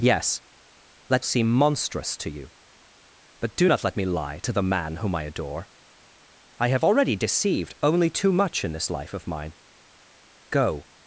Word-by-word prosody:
Yes, 125 Hz, +1 st, +3 dB, 0.7 s
let 130 Hz, 0 st, +2 dB
seem 115 Hz, -3 st, +2 dB
monstrous 145 Hz, +2 st, +2 dB
to -, -, -6 dB
you, 70 Hz, -3 st, -13 dB, 0.9 s
but 115 Hz, -, -4 dB
do 180 Hz, +1 st, +5 dB
not 170 Hz, -, +4 dB
let -, -, -2 dB
me 100 Hz, -, 0 dB
lie 75 Hz, -5 st, -3 dB
to 120 Hz, -, -2 dB
the 100 Hz, -, +1 dB
man 90 Hz, -4 st, -1 dB
whom 95 Hz, -2 st, -2 dB
I 75 Hz, -, -4 dB
adore. 75 Hz, -, -8 dB, 0.9 s
I 120 Hz, +1 st, +2 dB
have 130 Hz, 0 st, +2 dB
already 265 Hz, +7 st, +4 dB
deceived 200 Hz, -2 st, +1 dB
only 165 Hz, +3 st, +4 dB
too 195 Hz, +3 st, +2 dB
much 190 Hz, 0 st, +1 dB
in -, -, -3 dB
this 80 Hz, 0 st, -2 dB
life -, -, -7 dB
of -, -, -9 dB
mine. 75 Hz, 0 st, -7 dB, 1.0 s
Go 70 Hz, -2 st, +1 dB
115 Hz, 170 wpm, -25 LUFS, -, 1.0 s, do